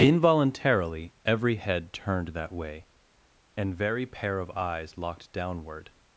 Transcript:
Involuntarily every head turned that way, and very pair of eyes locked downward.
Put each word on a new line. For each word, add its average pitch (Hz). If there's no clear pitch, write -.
Involuntarily 131
every 113
head 90
turned 92
that 82
way, 78
and 98
very 113
pair 101
of 87
eyes 85
locked 85
downward. 82